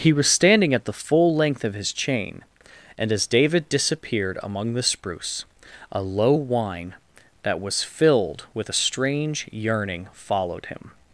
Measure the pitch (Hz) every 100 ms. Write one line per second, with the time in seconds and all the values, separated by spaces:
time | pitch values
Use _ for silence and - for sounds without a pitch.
0 | 160 147 143 - 175 220 175 123 - -
1 | - 156 170 156 151 131 113 101 98 -
2 | - 127 92 - - _ - - - -
3 | 110 107 - 120 151 170 151 139 - 156
4 | - 113 95 90 104 98 113 120 123 -
5 | 98 82 - - - _ - - - 101
6 | 95 98 117 151 131 120 104 87 87 -
7 | _ - _ _ 104 85 98 - - -
8 | 160 131 87 - - 113 104 - - -
9 | 131 143 151 151 - 110 107 110 98 87
10 | 92 - - 101 92 82 - - - -
11 | _